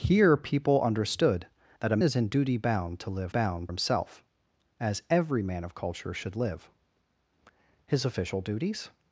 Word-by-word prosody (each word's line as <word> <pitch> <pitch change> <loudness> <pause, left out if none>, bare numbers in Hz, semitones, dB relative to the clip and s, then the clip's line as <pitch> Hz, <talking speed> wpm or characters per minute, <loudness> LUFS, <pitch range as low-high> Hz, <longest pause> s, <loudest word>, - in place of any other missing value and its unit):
Here 185 -4 +7
people 140 0 +2
understood 110 -5 +2 0.3
that 110 - -1
a 110 - +4
is 150 - +4
in 120 -4 +2
duty 130 +2 +1
bound 95 -7 -2
to - - -7
live 95 -2 -5
bound 90 -5 -2
himself, 90 +1 -2 0.6
as 105 -3 -2
every 160 -9 +3
man 90 -2 -5
of 85 - -11
culture - - -7
should - - -7
live. - - -4 1.1
His 135 -2 +1
official 95 -5 -3
duties? 110 - -4
110 Hz, 150 wpm, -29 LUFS, 95-140 Hz, 1.1 s, Here